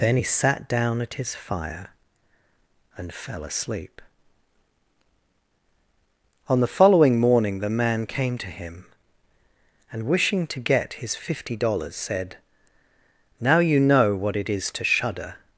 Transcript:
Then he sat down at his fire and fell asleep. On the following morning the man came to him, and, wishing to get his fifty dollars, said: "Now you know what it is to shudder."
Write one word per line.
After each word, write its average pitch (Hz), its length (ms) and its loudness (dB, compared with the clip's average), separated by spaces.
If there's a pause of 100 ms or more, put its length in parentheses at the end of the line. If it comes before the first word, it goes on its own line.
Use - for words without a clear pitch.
Then 117 160 2
he 123 80 0
sat - 460 -2
down 117 320 0
at - 140 -8
his - 200 -8
fire 85 540 -8 (1080)
and 90 160 -10
fell 92 300 -10
asleep. - 580 -8 (2500)
On 127 140 2
the 120 80 2
following 165 500 6
morning 113 400 4
the 104 100 -4
man 113 380 -2
came 123 320 -4
to - 80 -10
him, 87 400 -12 (1040)
and, 110 140 -6
wishing 175 420 0
to - 140 -8
get 120 320 0 (100)
his 113 140 -8
fifty - 400 -8
dollars, 101 400 -2
said: 92 400 -8 (1040)
"Now 139 180 4
you 156 220 4
know 131 340 6
what 98 220 -2
it 101 120 -4
is 98 220 -2
to - 140 -8
shudder." 92 540 -4 (180)